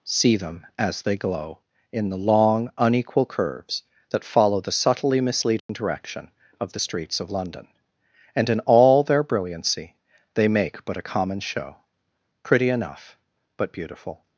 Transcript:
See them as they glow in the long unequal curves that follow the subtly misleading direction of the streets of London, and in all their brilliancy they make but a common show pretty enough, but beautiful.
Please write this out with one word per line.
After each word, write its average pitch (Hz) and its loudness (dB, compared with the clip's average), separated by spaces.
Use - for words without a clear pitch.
See - 0
them 85 -8
as 98 -2
they 101 -2
glow 80 -6
in 107 -4
the 95 -4
long 110 4
unequal 120 2
curves - -6
that - -4
follow 101 4
the 95 -8
subtly 131 0
misleading 117 -2
direction - -6
of 98 -6
the 101 -8
streets - -6
of 92 -6
London, 92 -6
and 117 2
in 110 2
all 131 8
their 147 0
brilliancy 90 -6
they 110 4
make 107 0
but 92 -6
a 90 -10
common 95 -4
show 71 -10
pretty 127 2
enough, 107 -6
but 98 -4
beautiful. - -12